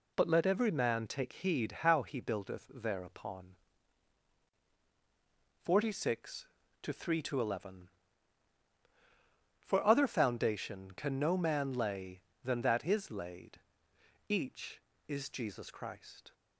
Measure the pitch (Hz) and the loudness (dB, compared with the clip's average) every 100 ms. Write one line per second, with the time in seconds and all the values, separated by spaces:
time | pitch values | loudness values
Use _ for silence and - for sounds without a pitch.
0 | _ - 175 165 185 196 240 151 123 113 | _ 0 4 6 4 2 2 4 2 2
1 | 113 - 127 - 190 151 110 - 165 160 | -2 -4 -4 -2 0 2 0 2 4 4
2 | 120 131 95 107 98 107 - - 110 95 | 2 -6 -2 -2 -2 -8 -8 -6 -2 -2
3 | 87 - 101 95 92 92 _ _ _ _ | -6 -10 -10 -10 -12 -20 _ _ _ _
4 | _ _ _ _ _ _ _ _ _ _ | _ _ _ _ _ _ _ _ _ _
5 | _ _ _ _ _ _ - 190 220 - | _ _ _ _ _ _ 2 2 2 -2
6 | 131 117 - - - _ _ _ - - | -2 -2 -6 -16 -16 _ _ _ -8 -6
7 | - 165 - 135 110 92 95 92 90 _ | -2 -2 0 -2 0 -2 -6 -16 -18 _
8 | _ _ _ _ _ _ _ _ _ _ | _ _ _ _ _ _ _ _ _ _
9 | _ _ _ _ _ _ - 190 208 254 | _ _ _ _ _ _ 0 2 6 6
10 | 285 - 135 120 117 104 - 95 95 - | 4 4 2 4 0 0 -6 -8 -10 -6
11 | 143 135 151 185 170 147 139 127 107 98 | -2 0 2 2 0 0 0 0 0 -2
12 | 95 92 _ _ 127 120 120 117 147 208 | -6 -12 _ _ -2 2 2 2 2 -2
13 | - 104 87 90 95 - _ _ _ _ | -2 -6 -6 -10 -14 -20 _ _ _ _
14 | _ _ _ 208 131 - - - _ _ | _ _ _ -2 -2 -8 -14 -16 _ _
15 | - 143 135 - 110 98 - - 113 104 | -8 -6 -6 -4 -6 -6 -12 -8 -8 -8
16 | - - - _ _ | -16 -20 -20 _ _